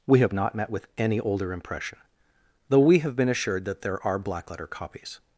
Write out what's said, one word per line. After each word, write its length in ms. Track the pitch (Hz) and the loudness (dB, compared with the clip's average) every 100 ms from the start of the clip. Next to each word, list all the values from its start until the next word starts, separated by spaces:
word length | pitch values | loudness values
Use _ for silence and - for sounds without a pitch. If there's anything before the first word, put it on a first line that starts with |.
| - | 4
We 120 | 131 | 4
have 140 | 110 | 4
not 220 | 98 101 | 0 -4
met 160 | 110 110 | -4 -6
with 160 | 101 - - | -8 -8 -4
any 220 | 110 110 | 0 0
older 340 | 107 101 92 | -2 -4 -4
impression, 460 | 90 - 78 - - _ _ _ _ _ _ _ | -8 -8 -10 -10 -14 _ _ _ _ _ _ _
though 100 | 135 | 6
we 200 | 147 175 | 8 6
have 160 | 151 | 4
been 140 | 123 127 | 0 0
assured 360 | 123 - 95 | 0 -2 -4
that 180 | 95 98 | -6 -8
there 220 | 101 95 | -6 -4
are 120 | 104 98 | -2 -2
black 340 | 98 87 - | -4 -8 -8
letter 180 | 85 80 | -12 -12
copies. 520 | - 80 - - - _ | -12 -12 -12 -18 -20 _